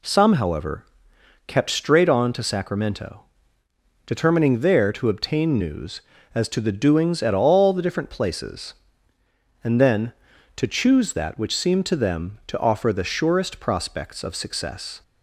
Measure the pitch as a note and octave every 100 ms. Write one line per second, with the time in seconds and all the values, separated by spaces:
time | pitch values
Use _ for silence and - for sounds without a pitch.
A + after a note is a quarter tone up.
0 | - G3 G#3+ F3 F#2 D#2+ D2+ D2 _ _
1 | _ _ _ _ - C3+ - - - D#3
2 | F3 B2 A#2+ A#2+ A2 G2+ - G2+ G#2+ G2+
3 | - - _ _ _ _ _ _ _ _
4 | - D3+ D#3+ E3+ D3 A#2+ D#3+ E3+ G2+ -
5 | A#2 G2 - D#3 D#3+ B2 E2+ D2 - -
6 | _ _ _ A#2 A2 - A2 G2+ C#3+ D3+
7 | E3+ E3+ A#2 F#2+ C3 F#3 G3 F#3 F3 F3
8 | C#3 - G#2 - - - - - _ _
9 | _ _ _ _ _ _ A2+ A#2+ C3 G#2+
10 | A2+ _ _ _ _ - - - B3 C4
11 | A3+ - D#2 - G#2+ - F3+ F#3 F3+ D#3+
12 | G#2 E2+ F2 G#2+ - - A#2 G#2+ A#2 G2
13 | F2 - D#3+ F#3 F#3 - - F2+ - -
14 | - - - - - - D2+ - - -
15 | _ _